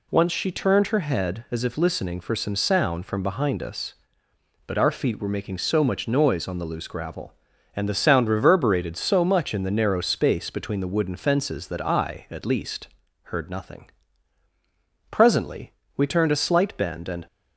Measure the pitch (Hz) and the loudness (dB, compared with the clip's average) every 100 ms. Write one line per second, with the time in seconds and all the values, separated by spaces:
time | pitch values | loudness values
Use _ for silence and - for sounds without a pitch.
0 | _ 151 170 - 190 - 190 196 202 214 | _ 2 2 0 -4 -2 4 4 4 0
1 | 147 120 90 104 - 120 120 151 175 - | 0 0 0 -2 -4 -2 -2 2 0 2
2 | 90 87 - 110 - 101 - 190 107 85 | -4 -4 -4 -4 -2 -2 2 2 2 -2
3 | 92 101 95 101 143 101 58 - - _ | -4 -2 -2 -2 -2 -2 -6 -8 -12 _
4 | _ _ _ _ _ _ - - 135 - | _ _ _ _ _ _ -6 2 2 2
5 | 127 107 101 101 98 92 - 160 143 98 | -2 -2 -2 -4 -4 -6 0 2 2 0
6 | - 127 147 87 - 90 82 80 - 85 | 0 2 4 2 -2 -6 -4 -6 -8 -8
7 | 82 - - _ _ _ _ - 101 101 | -8 -10 -14 _ _ _ _ -4 -2 2
8 | 151 135 110 107 135 185 123 92 85 82 | 4 6 4 4 4 4 4 2 0 -6
9 | - 190 175 190 - 101 95 107 107 92 | 0 2 4 2 0 -4 -2 0 2 0
10 | - - 147 87 - 101 - 104 90 101 | -2 0 2 0 -2 -8 -4 -4 -2 -2
11 | 92 87 147 143 - 73 - 87 110 160 | -2 -2 0 0 -2 -8 -6 -6 -2 -2
12 | 80 - - 82 - 131 - - - _ | -2 -8 -12 -8 -2 -2 -4 -12 -14 _
13 | _ _ - 87 78 92 - - - _ | _ _ -8 -6 -6 -10 -10 -18 -18 _
14 | _ _ _ _ _ _ _ _ _ _ | _ _ _ _ _ _ _ _ _ _
15 | _ - 233 151 80 80 - _ _ - | _ 4 6 6 -2 -8 -12 _ _ -2
16 | 143 170 160 147 - 170 190 - 92 80 | 0 2 2 0 2 2 2 -2 -4 -4
17 | 87 87 85 _ _ | -6 -8 -8 _ _